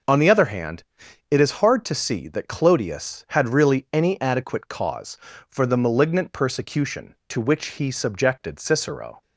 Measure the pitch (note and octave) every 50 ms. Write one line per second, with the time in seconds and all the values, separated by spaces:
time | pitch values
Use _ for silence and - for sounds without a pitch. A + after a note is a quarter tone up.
0 | _ - C#3 C#3+ D3+ F3 G#3+ G#3 E3+ - G#2 F#2 D#2+ D#2 E2 E2+ - _ _ _
1 | - - - _ _ _ D3 C#3 D3 C#3 - - - A3 B3+ A#3+ - - D3 -
2 | - - A#2+ E2+ C2 D#2 - G#2 - - - - D3+ E3+ F3+ C#3 G2+ E2 D2 D2
3 | - - - - - _ - D3+ C3+ A2+ B2 C#3+ D3+ C#3 C3+ C3+ C3+ _ - D#3
4 | E3 F3+ F#3+ - C3 C3 B2+ B2+ B2+ - - G#2+ - _ - - G#2 D#2+ B1+ G#1+
5 | G1+ - - _ - - - - - _ _ - C3 B2 B2 B2 B2 A#2+ A#2 B2
6 | D3 D#3+ E3 F#3 F3 - - - C#3 B2+ - - - - - D3 C#3+ - - -
7 | - - _ _ _ _ - B2+ A2 B2+ D#3 D3+ - - - - D3 C3+ B2+ -
8 | - A#2+ G2+ - C3 B2+ B2+ _ - E2 D2 - - - D#3+ D3+ - - - -
9 | A1+ A1+ - - _ _ _